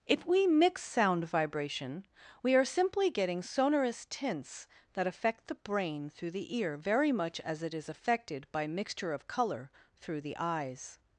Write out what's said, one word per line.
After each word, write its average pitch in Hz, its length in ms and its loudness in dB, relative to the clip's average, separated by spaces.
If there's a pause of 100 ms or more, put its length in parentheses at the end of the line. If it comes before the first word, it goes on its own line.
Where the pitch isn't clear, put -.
If - 180 4
we 370 220 4
mix 339 360 6
sound 180 420 2
vibration 151 800 -2 (360)
we 262 140 4
are 262 100 6
simply 370 440 2
getting 180 320 0
sonorous 262 680 0
tints - 580 -6 (260)
that 185 140 0
affect 226 400 -2
the 311 80 -6
brain 156 540 -4
through 170 220 -8
the 196 240 -6
ear 165 220 -2
very 233 340 2
much 170 300 -2
as 160 220 -4
it 160 100 -4
is 156 160 -6
affected 160 600 -4
by 151 160 -2
mixture 180 440 -4
of 139 160 -6
color 143 440 -2 (260)
through 151 240 -6
the 147 160 -8
eyes. 156 600 -4 (180)